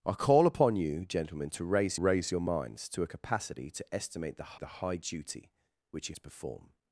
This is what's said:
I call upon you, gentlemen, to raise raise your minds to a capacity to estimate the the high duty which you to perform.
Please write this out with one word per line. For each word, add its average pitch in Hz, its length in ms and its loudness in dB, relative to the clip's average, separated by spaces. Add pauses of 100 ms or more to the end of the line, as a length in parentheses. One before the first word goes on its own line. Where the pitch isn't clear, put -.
I 101 100 0
call 143 340 8
upon 127 300 4
you, 82 280 0
gentlemen, 78 460 -4
to - 120 -6
raise 95 360 2
raise 92 380 4
your 90 80 2
minds 80 480 -2
to 90 160 -2
a - 20 0
capacity - 640 -4
to - 240 -8
estimate 85 420 -6
the - 220 -12
the - 240 -10
high 92 160 -2
duty - 540 -10 (400)
which - 180 -8
you 85 60 -10
to - 60 -14
perform. - 540 -12 (180)